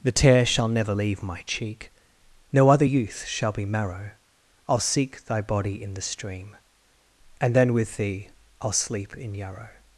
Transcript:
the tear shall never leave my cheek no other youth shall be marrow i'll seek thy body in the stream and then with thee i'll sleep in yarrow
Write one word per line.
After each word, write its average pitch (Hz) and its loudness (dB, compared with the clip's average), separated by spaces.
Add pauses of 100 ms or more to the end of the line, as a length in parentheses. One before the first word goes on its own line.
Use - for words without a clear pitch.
the 127 2
tear 127 6
shall 120 0
never 110 0
leave 104 -2
my 90 -8
cheek - -8 (600)
no 135 8
other 143 8
youth 131 0
shall - -4
be 104 -6
marrow 101 -4 (560)
i'll 123 2
seek - -2
thy 113 -2
body 104 -4
in 98 -10
the 98 -8
stream 98 -10 (840)
and 123 2
then 123 6
with 113 0
thee 101 -4 (300)
i'll 110 -4
sleep 101 -4
in 123 -10
yarrow 101 -12 (280)